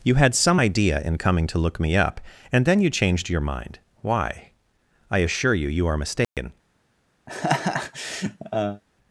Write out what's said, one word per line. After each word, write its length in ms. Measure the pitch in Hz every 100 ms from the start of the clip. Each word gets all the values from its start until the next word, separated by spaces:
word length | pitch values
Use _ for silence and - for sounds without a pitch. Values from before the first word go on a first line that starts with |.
You 120 | -
had 180 | 127 135
some 260 | - 175 175
idea 440 | 117 101 101 71
in 140 | 73 82
coming 280 | 95 90 80
to 100 | 85
look 220 | 82 -
me 160 | 80 92
up 240 | 80 - - - -
and 120 | 127
then 160 | 131 196
you 100 | 180
changed 380 | - 95 87 -
your 120 | 85
mind. 400 | 73 64 - - _ _
Why?" 520 | 101 117 60 - - _ _ _ _ _ _
"I 80 | 101
assure 360 | 82 - 131
you 120 | 101 71
you 220 | 80 85
are 80 | 76
mistaken." 560 | 71 - 120 - 62 - _ _ _ _ _ _ - - 165 - - - - - - - - - - 110 104 101 _ _ _